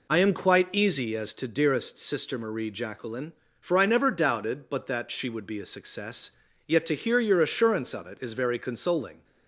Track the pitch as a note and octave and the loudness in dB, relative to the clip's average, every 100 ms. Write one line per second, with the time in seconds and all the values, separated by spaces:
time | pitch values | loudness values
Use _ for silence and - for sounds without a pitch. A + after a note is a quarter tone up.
0 | _ D#3+ G3 E3+ F#3 F3+ F3+ G3+ G#3 D3+ | _ 4 4 4 4 4 4 2 2 2
1 | A#2 A2 G#2+ - B2+ G#2+ D3 B2+ - - | -2 -2 -4 -4 -4 2 2 2 -2 -4
2 | - C#3 - B2 A2 A2 A2 G2+ A2+ G#2 | -2 -2 -2 -6 -6 -6 -6 -6 -8 -8
3 | A2+ A#2 D#3 _ _ _ - F3+ G3 A#3 | -10 -8 -10 _ _ _ 0 2 4 4
4 | C4 E3 D3 A2+ G#2+ C#3 C#3 C3+ - A#2+ | 2 2 0 2 -2 -6 -4 -6 -4 -6
5 | A#2 - B2+ A2+ G2 G#2+ F#2 G#2 - - | -4 -6 -6 -6 -8 -8 -8 -8 -8 -8
6 | G#2 - - _ _ _ - D#3+ D#3+ D3 | -6 -6 -6 _ _ _ 0 0 2 -2
7 | A3+ A#3+ A3+ F3+ D3+ - A3+ G3 B2 G#2+ | 2 2 4 4 4 4 2 2 -2 -8
8 | F#2 G2+ B2 A2 B2+ A#2+ - A#2 F3+ E3+ | -10 -10 -8 -2 -2 -2 -4 -4 -2 -2
9 | G2 D#2 _ _ | -4 -14 _ _